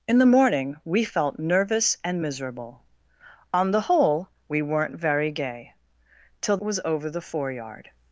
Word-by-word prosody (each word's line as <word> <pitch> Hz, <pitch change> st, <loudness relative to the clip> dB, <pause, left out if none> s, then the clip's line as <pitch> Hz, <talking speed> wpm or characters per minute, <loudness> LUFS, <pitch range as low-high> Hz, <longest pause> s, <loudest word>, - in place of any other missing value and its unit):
In 235 Hz, +2 st, +4 dB
the 255 Hz, -, +7 dB
morning 245 Hz, -, +5 dB
we 200 Hz, +8 st, +1 dB
felt 145 Hz, -8 st, -2 dB
nervous 195 Hz, +8 st, +2 dB
and 175 Hz, -2 st, -2 dB
miserable; 130 Hz, -5 st, -8 dB, 0.7 s
on 185 Hz, +2 st, +2 dB
the 215 Hz, -, +3 dB
whole 190 Hz, -, +2 dB, 0.2 s
we 150 Hz, 0 st, -1 dB
weren't 155 Hz, +1 st, -2 dB
very 150 Hz, -2 st, 0 dB
gay 125 Hz, -5 st, -7 dB, 0.7 s
till 205 Hz, -1 st, +1 dB
was 210 Hz, -1 st, -3 dB
over 155 Hz, -1 st, -2 dB
the 170 Hz, +3 st, -6 dB
foreyard. 130 Hz, -9 st, -7 dB
160 Hz, 150 wpm, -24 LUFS, 145-200 Hz, 0.7 s, the